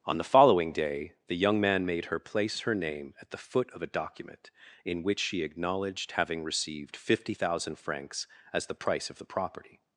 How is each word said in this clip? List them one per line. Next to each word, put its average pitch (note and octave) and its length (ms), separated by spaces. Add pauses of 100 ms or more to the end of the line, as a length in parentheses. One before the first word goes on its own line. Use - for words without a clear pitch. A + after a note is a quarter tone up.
On D#2+ 140
the E2 60
following F#2 500
day D2 400 (140)
the F2+ 100
young G#2 240
man G2 240
made E2+ 200
her - 120
place - 440
her A#2 120
name D2 480
at - 80
the - 80
foot - 360
of E2+ 80
a D#2+ 100
document D#2 580 (320)
in F2 200
which G2 180
she F2+ 220
acknowledged F2+ 720
having E2 300
received D#2 540
fifty - 380
thousand E2+ 480
francs C#2+ 480 (240)
as E2+ 160
the - 100
price - 320
of - 80
the - 80
property. - 540 (160)